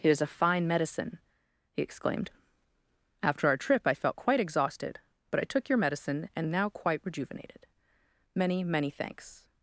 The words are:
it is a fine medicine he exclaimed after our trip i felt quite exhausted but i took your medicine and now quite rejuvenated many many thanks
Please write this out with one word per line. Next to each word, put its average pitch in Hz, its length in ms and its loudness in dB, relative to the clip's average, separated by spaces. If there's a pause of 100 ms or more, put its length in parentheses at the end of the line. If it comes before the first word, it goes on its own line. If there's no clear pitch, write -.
it 160 80 4
is 147 120 4
a 147 60 2
fine 175 400 0
medicine 165 520 -2 (520)
he - 100 -4
exclaimed - 500 -4 (880)
after 147 260 2
our 139 100 4
trip - 280 2
i 139 80 2
felt - 240 0
quite 269 240 2
exhausted 156 600 -2 (320)
but 147 80 0
i 160 60 -2
took - 240 -4
your 262 80 4
medicine 147 580 -2
and 160 160 -2
now 196 180 0
quite - 360 -2
rejuvenated - 640 -8 (680)
many 185 280 0
many 156 260 0
thanks - 600 -12 (140)